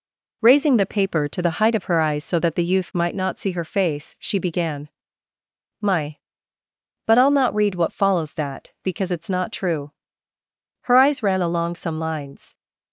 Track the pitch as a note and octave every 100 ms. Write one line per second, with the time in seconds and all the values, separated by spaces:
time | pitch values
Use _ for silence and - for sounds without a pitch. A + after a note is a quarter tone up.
0 | _ _ _ _ A3+ C#4+ D4 A#3+ G3 G#3
1 | G3 D#3+ D3 - E3+ D#3+ A3 A3+ - E3+
2 | D#3 D3+ - E3+ E3 E3 E3+ F#3 F3+ F3
3 | E3+ F#3+ F#3+ - G3 F3 E3 G3+ F#3 D3
4 | - - - G3 E3+ F3 E3 C#3+ D3+ _
5 | _ _ _ _ _ _ _ _ G#3 F3
6 | D3 D3 _ _ _ _ _ _ _ _
7 | - A3+ C4+ C#4+ C4 G#3+ G#3 F3 E3+ -
8 | G3 F#3 D#3 - C#3+ C3+ - _ F#3+ -
9 | F3+ F3+ - F#3 F#3 - E3 D#3 C#3+ _
10 | _ _ _ _ _ _ _ _ - B3+
11 | C#4 C#4+ G3+ F#3+ F3 E3+ E3+ F3 E3+ D#3+
12 | D#3+ D#3 C#3 C#3 - _ _ _ _